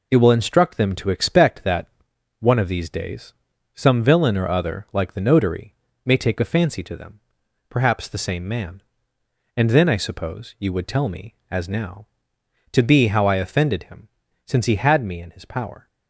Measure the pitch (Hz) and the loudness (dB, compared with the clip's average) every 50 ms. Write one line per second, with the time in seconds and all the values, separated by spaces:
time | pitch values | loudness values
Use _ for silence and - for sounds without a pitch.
0 | _ _ 131 123 117 120 120 120 107 - - 175 180 - - - 107 98 95 - | _ _ 4 6 6 6 4 4 0 0 2 2 2 2 0 -4 -2 -2 -2 -4
1 | - 98 92 - - - _ 175 165 127 _ - - 98 90 85 - _ _ _ | -4 -4 -4 -4 -4 2 _ 4 4 4 _ -4 -4 -4 -4 -4 -6 _ _ _
2 | _ _ _ _ _ _ _ _ 110 117 127 120 98 85 92 87 82 82 - 85 | _ _ _ _ _ _ _ _ 2 2 2 2 0 -2 -4 -6 -6 -6 -8 -8
3 | 87 87 101 117 - - _ _ _ _ _ _ _ _ _ - - 139 127 120 | -8 -8 -10 -12 -14 -20 _ _ _ _ _ _ _ _ _ 0 2 2 2 4
4 | 110 123 156 175 165 123 101 95 92 90 90 92 85 82 85 98 - _ - 98 | 4 4 4 4 4 0 0 0 -2 0 -2 -2 -2 -4 -8 -8 -12 _ -4 -4
5 | 95 - _ 98 95 117 156 160 110 87 80 - - - _ _ _ _ _ _ | -4 -4 _ -4 2 4 4 4 2 0 -4 -6 -12 -18 _ _ _ _ _ _
6 | _ 127 127 - - 120 107 - 117 - - 170 170 151 - - 85 - 85 80 | _ 0 0 2 2 -2 0 0 -4 -2 0 0 0 0 -4 -8 -10 -10 -12 -14
7 | - - - _ _ _ _ _ _ _ _ _ _ _ - 123 131 127 113 - | -14 -20 -20 _ _ _ _ _ _ _ _ _ _ _ -4 0 0 0 0 -2
8 | - - - 104 - - 92 87 87 95 113 120 101 80 90 95 _ _ _ _ | -6 -10 -10 -8 -6 -6 -6 -6 -6 -8 -8 -8 -8 -10 -12 -18 _ _ _ _
9 | _ _ _ _ _ _ _ _ _ _ _ 120 117 113 113 147 165 165 123 92 | _ _ _ _ _ _ _ _ _ _ _ 0 2 4 4 4 4 4 0 -2
10 | - - - - - 82 - 101 113 - - _ 104 98 90 92 - - - 139 | -4 -8 -8 -8 -8 -8 -10 -12 -16 -20 -12 _ -6 -4 -4 -4 -6 -4 -4 -4
11 | 143 110 87 - - - _ _ _ _ 95 92 85 92 98 113 110 - 95 101 | -2 -2 -6 -10 -14 -16 _ _ _ _ -6 -6 -4 -4 -6 -6 -6 -8 -12 -18
12 | 110 _ _ _ _ _ _ _ _ _ _ _ _ _ - 135 120 113 147 143 | -20 _ _ _ _ _ _ _ _ _ _ _ _ _ 0 0 4 4 4 4
13 | 120 104 101 110 101 98 98 95 92 - - 147 151 147 104 90 - _ - - | 4 2 2 2 2 2 2 0 -2 -2 0 0 0 0 -2 -4 -6 _ -20 -20
14 | - _ _ _ _ _ _ _ _ - - 127 104 - 110 92 - 143 156 151 | -20 _ _ _ _ _ _ _ _ -2 -2 0 2 0 -2 2 2 2 2 2
15 | 117 98 87 85 87 87 - 90 - _ - 127 113 - - - _ _ _ _ | 0 -4 -8 -8 -12 -16 -18 -20 -20 _ -10 -8 -8 -8 -12 -18 _ _ _ _
16 | _ | _